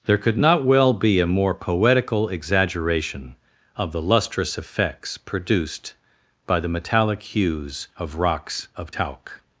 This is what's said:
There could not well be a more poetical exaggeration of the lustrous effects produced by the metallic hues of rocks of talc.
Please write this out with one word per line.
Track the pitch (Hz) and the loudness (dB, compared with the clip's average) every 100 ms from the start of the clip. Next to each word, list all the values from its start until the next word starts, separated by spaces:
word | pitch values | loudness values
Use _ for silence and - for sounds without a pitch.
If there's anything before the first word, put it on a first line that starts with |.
There | - 104 | 2 2
could | 120 110 | 2 2
not | 151 170 | 2 4
well | 135 135 131 | 4 6 6
be | 104 110 95 | 4 2 4
a | 87 | 4
more | 95 98 | 2 2
poetical | 90 - 87 113 127 123 107 104 | 0 -2 2 4 4 2 -2 -2
exaggeration | 92 - 95 95 85 82 82 - 69 64 - _ _ _ | -4 0 2 2 0 0 -2 -2 -10 -14 -18 _ _ _
of | - 90 | -6 -4
the | 78 | -4
lustrous | 85 113 - - 90 - | 2 2 2 -4 -4 -6
effects | - - 87 - - - | -8 -2 -4 -4 -14 -14
produced | - 98 90 101 80 - - _ _ _ _ _ - | -8 -8 0 0 0 -8 -16 _ _ _ _ _ -2
by | 87 | -2
the | 85 | 0
metallic | 85 - 113 110 104 | -4 0 0 2 -2
hues | - 107 92 78 71 71 - - | -4 0 0 0 -6 -12 -14 -10
of | 85 | -8
rocks | 76 87 78 - - - | -2 0 -2 -6 -12 -10
of | - 85 | -12 -10
talc. | - 78 - - - _ _ | -6 -6 -6 -18 -20 _ _